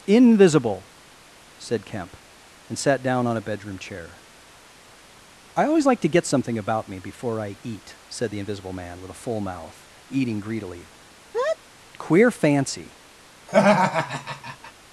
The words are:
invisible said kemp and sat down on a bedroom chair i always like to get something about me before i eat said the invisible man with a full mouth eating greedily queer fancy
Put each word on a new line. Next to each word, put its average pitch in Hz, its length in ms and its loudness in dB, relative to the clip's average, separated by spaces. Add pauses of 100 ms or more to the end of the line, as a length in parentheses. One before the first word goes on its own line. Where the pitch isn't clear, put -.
invisible 190 840 6 (640)
said 107 280 -6
kemp 90 320 -12 (500)
and 113 100 -8
sat 135 260 0
down 127 240 0
on 117 100 -2
a 110 40 -4
bedroom 104 360 -10
chair 87 460 -16 (1300)
i 175 100 2
always 302 200 2
like 262 160 4
to 170 80 0
get 170 160 2
something 120 320 -2
about 110 320 -4
me 98 80 -10
before 110 420 -8
i 101 220 -8
eat - 360 -14 (120)
said 113 220 -6
the 104 80 -8
invisible 98 340 -8
man 90 280 -12
with 92 100 -16
a - 100 -18
full 110 200 -6
mouth 90 480 -12 (200)
eating 123 300 -4
greedily 98 540 -10 (1040)
queer 208 320 4
fancy 143 680 -2 (2000)